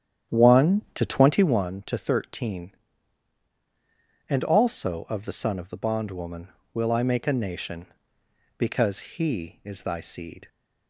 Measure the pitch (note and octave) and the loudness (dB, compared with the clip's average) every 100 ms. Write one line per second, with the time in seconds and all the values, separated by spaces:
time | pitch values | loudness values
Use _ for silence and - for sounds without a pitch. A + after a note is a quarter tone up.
0 | _ _ _ A2+ A#2+ B2 D#3 G3+ - - | _ _ _ 6 8 8 6 2 -2 -4
1 | - - C#3 - F3+ A2+ F2+ F#2+ - A2+ | -4 6 6 6 2 2 -2 -8 -8 -6
2 | - B2 - - A#2+ F2+ F2 _ _ _ | -2 -2 -2 -8 -6 -6 -10 _ _ _
3 | _ _ _ _ _ _ _ _ _ _ | _ _ _ _ _ _ _ _ _ _
4 | _ _ _ C3+ - F3 A#3+ - - E2 | _ _ _ -2 2 2 2 0 -4 -4
5 | - G#2+ G#2 - A#2+ F#2+ F2 G2 A2+ A2 | -6 -6 -4 -2 -2 -4 -8 -6 -4 -2
6 | G#2+ F#2 E2+ E2+ F2 _ _ A2+ A2+ A#2 | -4 -8 -8 -10 -14 _ _ -4 0 0
7 | B2 B2 - C3 G2+ F2 - E2+ - _ | 0 0 -2 -2 -4 -6 -10 -12 -14 _
8 | _ _ _ _ _ _ A2+ - G#2+ G2 | _ _ _ _ _ _ -4 2 0 0
9 | - - E3 G#2+ E2 - G#2 G2 F#2+ E2+ | -8 -6 -4 -4 -6 -12 -12 -8 -6 -6
10 | - - E2+ - - _ _ _ | -6 -6 -8 -14 -20 _ _ _